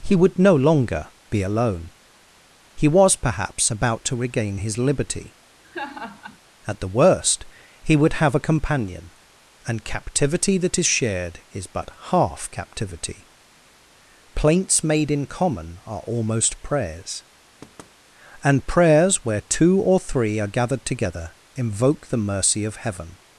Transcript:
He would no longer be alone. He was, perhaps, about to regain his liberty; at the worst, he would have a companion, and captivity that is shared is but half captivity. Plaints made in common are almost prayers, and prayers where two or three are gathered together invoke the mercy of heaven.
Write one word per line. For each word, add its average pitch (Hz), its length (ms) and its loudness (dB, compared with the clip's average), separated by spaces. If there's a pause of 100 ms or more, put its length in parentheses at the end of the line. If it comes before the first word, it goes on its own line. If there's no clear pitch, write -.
He - 140 2
would 185 240 4
no 185 160 6
longer 131 560 2 (180)
be 104 140 0
alone. 98 500 -2 (800)
He 151 120 2
was, 190 280 6
perhaps, - 540 -2
about 117 360 -2
to - 100 -2
regain 117 440 -4
his 104 200 -4
liberty; 123 560 -2 (1300)
at 104 140 -8
the 98 60 -6
worst, 120 580 2 (360)
he 160 140 4
would 151 180 4
have 151 220 2
a 139 100 0
companion, 104 680 -2 (540)
and 113 200 -6
captivity - 720 -2
that 170 200 -2
is 175 80 -2
shared 90 640 -2
is 98 160 -10
but - 240 -8 (200)
half 127 400 0
captivity. - 760 -10 (1040)
Plaints 170 480 2
made 156 280 0
in 143 160 -2
common 90 580 -4
are 104 160 -10
almost 113 640 -2
prayers, 92 640 -6 (1200)
and 139 240 2
prayers 170 580 4
where 107 280 -4
two 185 260 4
or 185 200 2
three 110 400 -2
are 104 140 -4
gathered 123 320 -2
together 90 500 -6 (200)
invoke 123 520 0
the 113 200 -2
mercy 101 400 -2
of 107 120 -8
heaven. 85 420 -10 (200)